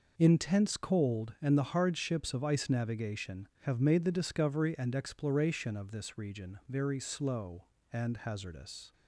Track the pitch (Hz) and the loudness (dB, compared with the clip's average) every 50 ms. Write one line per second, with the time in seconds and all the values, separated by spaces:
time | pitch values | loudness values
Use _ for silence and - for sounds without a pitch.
0 | _ _ _ - 165 165 170 160 - 151 185 202 208 - - - - - 190 180 | _ _ _ 6 8 8 8 8 6 2 4 4 4 2 0 -6 0 2 4 4
1 | 151 123 117 110 110 110 - _ 160 143 143 143 131 - - 175 180 185 170 - | 4 4 2 -2 -4 -6 -10 _ 4 4 4 4 4 2 0 2 2 2 0 -2
2 | - - 165 156 - - - - 143 147 147 135 - - 131 120 117 110 117 110 | -2 -2 -2 -2 -2 -4 -4 -2 0 0 0 0 2 0 0 0 2 -2 -2 -4
3 | 117 104 104 107 - - 95 95 101 - _ _ - 139 127 117 131 147 160 175 | -4 -4 -4 -6 -8 -8 -8 -10 -12 -14 _ _ -4 -4 0 2 4 4 4 4
4 | 165 185 175 185 165 - - - 156 147 139 156 156 160 165 - 127 123 123 135 | 2 0 -2 -2 -4 -2 -2 0 0 0 0 0 -2 -2 -2 -2 -2 -2 -2 -2
5 | - - - - 156 143 139 143 151 165 160 - - 120 107 101 98 95 110 107 | -4 -6 -10 -4 -2 0 2 2 2 2 0 -2 -4 -4 -4 -4 -6 -8 -8 -8
6 | 101 - - - 104 101 98 104 95 90 92 98 _ - 123 135 139 143 139 135 | -10 -10 -10 -8 -8 -8 -8 -8 -10 -10 -12 -14 _ -6 -4 -2 -2 -2 -2 -4
7 | - - - - 147 135 127 117 101 90 85 90 - _ _ _ _ _ - 117 | -6 -8 -6 -4 -2 -2 -2 -2 -4 -8 -10 -14 -16 _ _ _ _ _ -6 -4
8 | 120 120 120 113 - 117 107 98 95 90 82 69 67 - - - - - _ _ | -2 -2 -4 -4 -4 -6 -6 -6 -8 -10 -12 -12 -14 -14 -14 -16 -16 -20 _ _
9 | _ | _